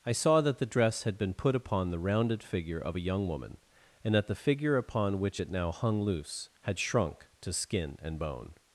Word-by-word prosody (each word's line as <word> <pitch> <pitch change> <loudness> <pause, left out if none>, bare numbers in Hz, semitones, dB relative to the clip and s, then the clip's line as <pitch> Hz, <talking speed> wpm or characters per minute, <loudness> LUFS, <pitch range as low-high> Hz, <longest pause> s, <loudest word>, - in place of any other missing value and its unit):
I 120 - 0
saw 160 +6 +6
that 145 -4 +2
the 135 - 0
dress 110 -1 +3
had 110 -4 -2
been 100 -3 -2
put 130 +7 +2
upon 95 -8 -1
the 85 - -3
rounded 110 +4 +1
figure 85 -7 -4
of 85 +2 -5
a 90 - -3
young 95 +2 -1
woman, 80 -3 -7 0.4
and 110 -1 +2
that 105 -1 +4
the 105 - -2
figure 145 +3 +2
upon 100 -5 0
which 100 -1 -1
it 90 - -3
now 90 -2 -1
hung 105 +3 0
loose 95 -8 -3
had - - -3
shrunk - - 0
to - - -6
skin 75 -3 -2
and 80 0 -7
bone. 75 -6 -7
100 Hz, 220 wpm, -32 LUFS, 90-115 Hz, 0.4 s, saw